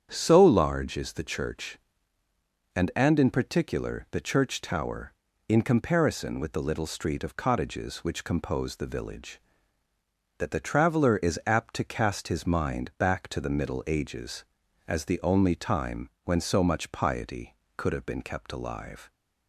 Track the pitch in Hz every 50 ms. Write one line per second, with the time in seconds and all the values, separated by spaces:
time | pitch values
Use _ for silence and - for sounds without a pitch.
0 | _ _ - - - - 160 180 202 180 117 92 76 69 71 67 67 65 - 73
1 | 67 - - - 76 - - - 71 60 57 - - - - _ _ _ _ _
2 | _ _ _ _ _ _ _ _ _ _ _ _ _ _ _ 95 92 87 - -
3 | 131 147 160 147 135 120 - 131 113 _ - 175 - - - 71 60 60 60 57
4 | - _ - - - - - 139 135 - - - - - 95 80 67 60 58 55
5 | 55 - _ _ _ _ _ _ _ - 110 113 110 - 123 113 - - 170 170
6 | 156 120 - - - 60 58 65 73 - - - 69 73 76 - 80 - - -
7 | - 85 73 69 - 80 - - - 127 123 101 73 62 - - 57 60 - -
8 | - 82 82 - - - 87 82 - - 82 67 65 64 - - 71 65 62 64
9 | 55 53 50 57 - - - _ _ _ _ _ _ _ _ _ _ _ _ _
10 | _ _ _ _ _ _ _ _ - 76 - 80 - - - 147 156 175 156 160
11 | 147 123 107 95 - 85 78 - - 107 110 113 - - - - 110 _ - -
12 | 113 104 98 - - - 92 80 - 85 85 85 76 69 62 62 64 - _ _
13 | 101 92 92 - - - - - 69 71 71 73 71 64 65 64 - - 80 73
14 | 69 - - 58 60 58 - - - _ _ _ _ _ _ _ _ - 87 80
15 | - - 92 85 82 87 92 98 98 90 85 - - - 110 78 65 60 58 58
16 | 64 - _ _ _ - 87 85 - - - 101 90 87 80 - - - - -
17 | - 78 65 60 55 - 67 60 58 - _ _ _ _ _ - - 95 82 69
18 | 65 - 62 65 - - - 73 _ - - 65 62 60 58 53 52 - - -
19 | - - _ _ _ _ _ _ _